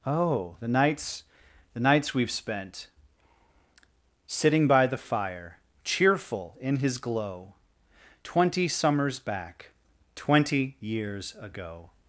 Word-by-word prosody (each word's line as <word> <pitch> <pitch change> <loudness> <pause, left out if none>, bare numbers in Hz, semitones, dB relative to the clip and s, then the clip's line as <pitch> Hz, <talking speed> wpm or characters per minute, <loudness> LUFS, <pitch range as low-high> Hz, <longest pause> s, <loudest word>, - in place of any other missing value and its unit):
Oh, 145 - -1
the 115 - -9
nights 140 +5 +1 0.5
the - - -10
nights 140 +4 +4
we've 125 -4 0
spent, 100 -4 -7 1.4
Sitting 155 -1 +3
by 130 -2 +7
the 130 0 -4
fire, 90 -6 -6 0.3
Cheerful 180 - +1
in 135 +2 -1
his 135 -2 0
glow; 100 -6 -6 0.7
Twenty 180 +1 +2
summers 145 -4 +1
back 95 -8 -9 0.4
Twenty 145 -2 +2
years 105 -3 -6
ago! 85 -4 -13
130 Hz, 105 wpm, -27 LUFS, 100-145 Hz, 1.4 s, by